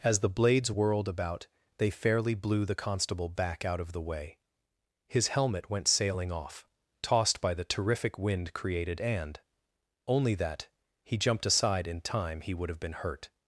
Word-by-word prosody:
As 115 -3 +5
the 105 - +2
blades 120 +4 +4
whirled 105 -1 +1
about 85 -2 -5 0.3
they 105 -1 +2
fairly 115 +2 +2
blew 105 0 0
the 105 0 -2
constable 95 -3 -2
back 85 0 -3
out 90 -1 -2
of 85 0 -8
the 85 - -6
way. 80 -3 -8 0.7
His 120 -4 +3
helmet 120 -8 0
went 100 -1 -3
sailing 95 -3 +4
off, 80 -4 -9 0.4
tossed 115 -3 +4
by 90 - +1
the 90 0 -6
terrific 115 +1 0
wind 95 -3 -2
created 85 -2 -3
and, 95 -11 -3 0.7
only 125 -3 +3
that 80 -5 -5 0.3
he 115 - -3
jumped 110 0 +2
aside 95 -2 +4
in 85 0 -6
time 85 -7 -3
he 90 +4 -5
would 90 0 -5
have 80 -2 -7
been 80 - -6
hurt. 80 - -7
95 Hz, 175 wpm, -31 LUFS, 85-110 Hz, 0.7 s, As